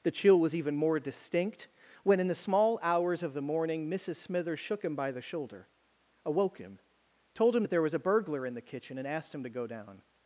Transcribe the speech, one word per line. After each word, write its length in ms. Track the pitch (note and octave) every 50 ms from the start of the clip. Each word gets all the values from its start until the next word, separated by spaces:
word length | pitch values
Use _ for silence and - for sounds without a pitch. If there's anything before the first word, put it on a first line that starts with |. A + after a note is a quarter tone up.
| _
The 80 | F3
chill 280 | - - - G3+ F#3+ F3
was 160 | E3 D#3 D3+
even 200 | E3+ C#3+ D3 D3
more 240 | D3 D#3 D#3+ D#3+ D#3
distinct 680 | C3 C#3 C3 - - - - E3+ F3+ G#3+ - - - - _ _ - - - - _
when 160 | G3 G3+ F#3
in 80 | F#3
the 80 | F3+ E3+
small 440 | - - G#3 F#3+ G3+ G#3+ A3+ A#3 -
hours 400 | E3 E3+ F3 E3+ F3 F3 F3 E3
of 120 | F3 D3+ C3
the 80 | D3
morning 460 | C#3 C#3+ D#3 E3 D#3+ D#3+ D#3+ D#3+ D#3
Missus 300 | D#3 F3+ F#3+ - - E3
Smithers 420 | - - - F3+ F3+ E3 E3+ D#3+ D3
shook 240 | - - G#3+ G3+ -
him 120 | E3+ D3+
by 160 | C#3+ C#3 C#3
the 100 | B2+ B2
shoulder, 460 | B2 - - E3 C#3 A2+ G#2 F#2 F#2 _ _ _ _ _ _ _ _ _ _ _ _
awoke 320 | D#3+ D3+ F3+ G3+ F#3 -
him, 220 | - F2+ F#2+ G2 - _ _ _ _ _ _ _ _ _ _ _
told 200 | - A3 A#3+ A#3
him 100 | A#3+
that 100 | G#3+ -
there 120 | F#3 E3+
was 120 | D#3+ D3+ D3+
a 40 | D#3
burglar 460 | - F#3 G3+ A3+ G3+ E3+ D3 C#3 B2+
in 100 | B2+ B2
the 60 | A#2
kitchen, 380 | - - - B2 - - C3+ C3
and 80 | C3
asked 280 | C#3 D3+ D#3+ D#3 - -
him 80 | D3
to 60 | B2+ B2+
go 180 | A2+ B2 A#2+
down. 360 | A2 A2+ A2 G#2 G#2+ G2 G2 _ _ _ _ _